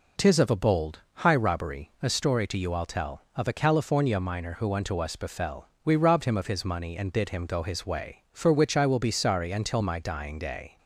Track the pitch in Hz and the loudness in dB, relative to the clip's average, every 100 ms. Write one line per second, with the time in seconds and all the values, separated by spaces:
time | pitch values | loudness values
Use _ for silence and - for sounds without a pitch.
0 | _ - 202 165 120 104 117 90 78 - | _ 4 4 6 4 4 4 2 0 -8
1 | _ - 175 147 107 85 82 69 73 _ | _ 0 2 4 2 0 -4 -8 -12 _
2 | 131 - 147 123 101 98 90 87 82 - | -2 0 0 0 0 -2 -2 -2 -4 -4
3 | 73 67 _ - 120 - 156 156 - 143 | -6 -8 _ -6 -4 0 2 2 2 0
4 | 143 101 92 87 85 85 110 98 98 90 | 2 0 -2 -4 -6 -4 -2 -2 -2 -2
5 | 82 - 87 - 82 67 - _ - 156 | -4 -6 -10 -4 -6 -6 -16 _ 0 4
6 | 165 170 - 104 - 92 92 85 85 85 | 4 4 2 -2 -2 -4 -4 -4 -6 -6
7 | 98 117 101 92 87 87 82 85 - 78 | -2 -2 -2 -4 -4 -4 -4 -6 -6 -6
8 | - - _ - 170 147 151 147 143 131 | -6 -16 _ 0 4 4 4 2 2 2
9 | 117 - 120 92 85 101 107 120 98 85 | 0 0 0 0 -2 -4 0 0 0 -2
10 | 90 78 73 76 76 64 - _ | -6 -8 -8 -6 -8 -8 -12 _